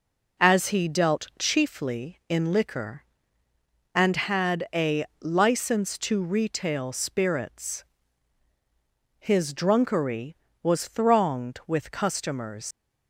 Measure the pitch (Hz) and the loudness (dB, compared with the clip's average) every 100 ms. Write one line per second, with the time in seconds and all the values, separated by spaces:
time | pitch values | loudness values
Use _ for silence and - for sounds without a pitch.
0 | _ _ _ _ 180 185 - 202 175 156 | _ _ _ _ 4 6 2 -2 0 2
1 | 165 151 - _ - 302 302 - 135 120 | 2 2 -4 _ 0 0 0 -2 -6 -6
2 | 139 - _ 165 165 196 220 135 107 143 | -8 -16 _ 0 2 0 -2 -6 -8 -12
3 | _ _ _ _ _ _ _ _ _ 175 | _ _ _ _ _ _ _ _ _ 2
4 | 185 175 - 196 180 175 - 170 160 151 | 2 2 -2 -2 -2 -2 -4 -2 0 -2
5 | 147 _ - 170 214 247 - 220 196 - | -4 _ -2 2 2 2 -2 -2 -2 -6
6 | - 208 170 208 220 - 170 147 127 127 | -2 -2 0 -2 -2 -4 -4 -2 -4 -6
7 | - - 190 151 113 - - - _ _ | -4 0 0 0 -4 -10 -12 -12 _ _
8 | _ _ _ _ _ _ _ _ _ _ | _ _ _ _ _ _ _ _ _ _
9 | _ _ - 196 147 139 175 226 247 190 | _ _ 2 2 2 -2 2 4 4 0
10 | 135 113 131 - _ _ 170 170 - - | 0 -4 -8 -14 _ _ 0 0 0 0
11 | 226 226 180 127 123 - - 160 - - | 4 6 4 0 -6 -10 -4 -4 -4 -4
12 | 196 - - 135 113 107 - - _ _ | -2 -2 -6 -6 -8 -10 -14 -16 _ _